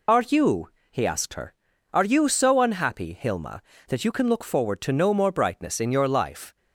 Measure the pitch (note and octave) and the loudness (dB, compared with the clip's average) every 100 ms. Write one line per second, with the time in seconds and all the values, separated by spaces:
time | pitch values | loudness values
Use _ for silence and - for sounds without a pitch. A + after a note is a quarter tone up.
0 | - A#3 A#3 D4 B3+ F#2+ D#2+ _ _ - | 4 2 4 2 2 0 -6 _ _ -2
1 | G#2 E2 - - B1 _ _ _ _ F3 | -2 -2 -8 -10 -12 _ _ _ _ 0
2 | G3+ C#4+ D4 - C4 C4+ B3 F#3 C#3 - | 2 2 2 2 4 4 2 0 -4 -4
3 | E2+ - A#2+ F#2 C#2+ G#1 _ - _ B2+ | -10 -6 -4 -4 -6 -12 _ -20 _ -2
4 | A3 - B3 A#3 - D3+ A2 G2 - C3+ | -2 0 0 0 0 0 0 -2 -2 2
5 | F#3+ G3+ G3 F3+ G2+ - D#2+ - A#2 C3 | 2 2 0 0 -2 -2 -8 -4 0 0
6 | C#3 C3 D#2+ - - _ _ | 2 0 -2 -8 -20 _ _